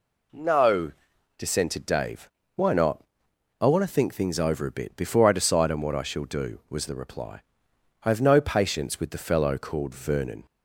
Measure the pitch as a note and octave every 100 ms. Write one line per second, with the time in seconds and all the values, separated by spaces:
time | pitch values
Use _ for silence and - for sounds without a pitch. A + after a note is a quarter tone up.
0 | _ _ _ C3+ D#3+ D3+ B2 F#2+ D#2+ -
1 | _ _ _ _ F2 - E2+ - - D#2+
2 | B1 A1+ - _ _ - F#3+ F2+ D#2+ -
3 | _ _ _ _ _ _ A#2+ E3+ G3 -
4 | A2 - F#2+ D#2+ D#2+ D2 C#2+ B1+ A#1+ -
5 | F2 A#2 A2 F#2 - E2+ D#2+ D#2 D2+ D2
6 | C2+ D#2 C#2+ D2+ B1+ A1 _ D2 D2 C2
7 | C2+ - A1+ G#1 _ _ _ _ _ _
8 | A2+ A2 C#3 C#3+ D3 G#2+ G2 - C#2 -
9 | D2+ D2+ - D#2+ D2 C2+ - D#2 C#2+ C2
10 | - D2 B1+ G#1+ - _